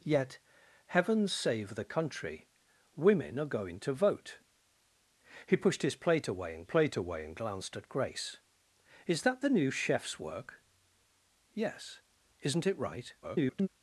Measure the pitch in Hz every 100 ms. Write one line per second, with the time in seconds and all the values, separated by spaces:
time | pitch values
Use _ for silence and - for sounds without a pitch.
0 | 147 147 131 - _ - - _ - 180
1 | 180 220 196 - 160 113 98 107 101 165
2 | 160 - 80 78 _ _ _ _ _ -
3 | 175 196 73 127 151 120 95 87 - 135
4 | 202 - - - _ _ _ _ _ _
5 | _ _ - - - 185 196 - 151 -
6 | - 160 - 92 85 80 85 165 151 120
7 | 87 80 78 - 113 98 - 107 - 143
8 | 107 - - - _ _ _ _ _ -
9 | - 165 254 254 277 226 131 - - 127
10 | - - 78 85 - - _ _ _ _
11 | _ _ _ _ _ - 214 - - -
12 | _ _ _ _ 147 151 185 175 101 80
13 | - - - 110 131 - 190 _